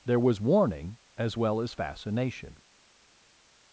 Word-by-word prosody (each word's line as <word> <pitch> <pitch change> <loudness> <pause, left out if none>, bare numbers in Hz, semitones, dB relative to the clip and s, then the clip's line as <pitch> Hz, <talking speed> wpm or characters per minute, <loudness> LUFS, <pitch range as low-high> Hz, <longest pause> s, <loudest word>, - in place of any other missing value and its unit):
There 120 -1 +3
was 120 -4 +3
warning 120 - +2 0.2
as 115 -1 -3
well 110 -1 +1
as 115 0 -4
fascination. 115 +2 -5
115 Hz, 115 wpm, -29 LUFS, 110-125 Hz, 0.2 s, There